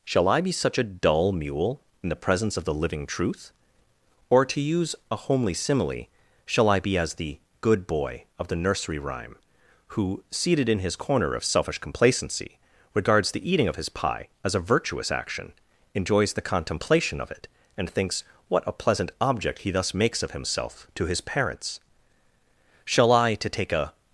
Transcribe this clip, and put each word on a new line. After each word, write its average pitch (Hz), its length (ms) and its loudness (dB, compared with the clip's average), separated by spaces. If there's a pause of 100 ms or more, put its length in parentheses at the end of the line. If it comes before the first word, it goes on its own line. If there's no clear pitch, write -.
Shall 92 240 2
I 123 140 4
be 185 100 -2
such - 260 -2
a 127 60 0
dull 90 480 2
mule 82 500 -2 (220)
in 92 60 -2
the 80 60 -2
presence 101 420 0
of 85 80 -4
the 80 80 -2
living 76 320 -2
Truth? - 460 -4 (800)
Or, 131 160 8
to 147 160 -4
use 160 340 -2 (160)
a 113 40 0
homely 120 380 0
simile, 76 520 -2 (400)
shall 110 240 2
I 98 100 4
be 95 180 0
as 82 180 -2
the 76 240 -8 (200)
good 107 260 2
boy 67 380 -4 (160)
of 90 80 -4
the - 80 -4
nursery 85 420 -2
rhyme, 62 380 -8 (540)
who, 98 420 -2
seated 147 380 0
in 107 100 2
his 90 160 -4
corner 95 380 0
of 60 120 -6
selfish - 360 0
complacency, - 760 0 (360)
regards 107 380 2
the - 200 -4
eating 147 160 2
of 78 80 -2
his 80 120 -8
pie 58 400 -4 (160)
as 98 100 0
a 98 60 2
virtuous 87 520 -2
action, 60 400 -6 (420)
enjoys 101 400 2
the - 80 -4
contemplation 85 800 0
of 60 100 -8
it, - 180 -16 (280)
and 90 140 -4
thinks - 320 -2 (260)
what 87 180 2
a - 60 -4
pleasant 101 480 0
object 113 420 0
he 98 80 -2
thus 92 240 -2
makes 110 280 0
of - 80 -6
himself - 640 -8
to 90 120 -2
his 87 140 -4
parents? - 600 -6 (1040)
Shall 120 280 6
I, 117 240 6
to 101 140 -6
take - 220 -4
a 73 200 -2 (220)